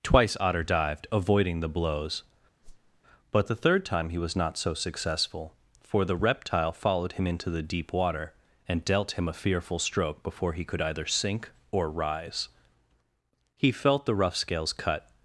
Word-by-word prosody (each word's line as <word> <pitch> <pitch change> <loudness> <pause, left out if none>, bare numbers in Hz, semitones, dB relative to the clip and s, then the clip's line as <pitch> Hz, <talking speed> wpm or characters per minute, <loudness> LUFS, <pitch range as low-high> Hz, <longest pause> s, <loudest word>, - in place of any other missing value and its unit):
Twice 125 -6 +7
Otter 90 -3 +2
dived, 75 -1 +1
avoiding 100 -4 +3
the 80 -1 -2
blows, 80 -1 -2 1.1
but 105 -1 +3
the 115 - 0
third 180 - +4
time 80 -1 -1
he 85 - -4
was 85 +1 -2
not 80 -3 0
so - - 0
successful, 80 0 -2 0.3
for - - +1
the - - 0
reptile - - +2
followed 90 -1 0
him 95 -1 -1
into 85 +1 -3
the 85 -1 -2
deep 80 0 -5
water 85 -4 -1 0.3
and 85 -2 -1
dealt 100 +2 +2
him 85 - -2
a 80 - -3
fearful 85 0 -1
stroke - - -1
before 90 -3 -3
he 85 +1 -5
could - - -4
either - - -2
sink 105 +2 0 0.2
or 75 - 0
rise. 80 0 -3 1.1
He 140 - +6
felt 140 +2 +3
the 115 - +2
rough 90 -3 +2
scales 80 -3 0
cut - - -3
85 Hz, 170 wpm, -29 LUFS, 80-100 Hz, 1.1 s, Twice